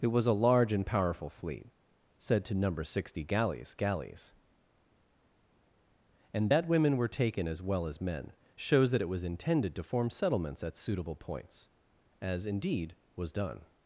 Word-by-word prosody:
It 120 - +3
was 120 0 +3
a 110 -3 +4
large 120 -2 +7
and 100 -2 +2
powerful 85 -5 0
fleet, - - -9 0.5
said 105 - +1
to 105 - -3
number 95 -5 0
sixty 80 - -4
galleys 105 +6 -1
galleys; 100 -4 -4 2.0
and 105 0 +1
that 160 +6 +5
women 155 -4 +5
were 120 +2 -1
taken 110 -7 +1
as 80 +1 -5
well 95 -2 -1
as 80 +1 -7
men 85 -8 -5 0.2
shows 130 -3 +5
that 125 - +3
it - - -3
was 90 -1 -3
intended 130 - 0
to - - -6
form 120 -1 0
settlements 80 -10 -1
at 80 0 -6
suitable 90 -5 -4
points, - - -10 0.5
as, 95 +2 -3
indeed, 90 -4 -2 0.2
was 85 -3 -6
done. 100 0 -5
100 Hz, 160 wpm, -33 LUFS, 85-120 Hz, 2.0 s, large